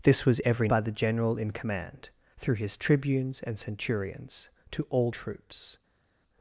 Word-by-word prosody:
This 140 -1 +7
was 125 -3 +5
every 120 -2 +3
by 110 +1 +5
the 110 +1 -3
general 115 +1 +1
in 110 -1 -3
command, 100 -6 -6 0.3
through 130 - 0
his 100 -1 -2
tribunes 135 0 +2
and 115 -3 -5
centurions, 105 0 -3 0.2
to - - -2
all 120 -2 +3
troops. - - -6
115 Hz, 150 wpm, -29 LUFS, 105-130 Hz, 0.3 s, This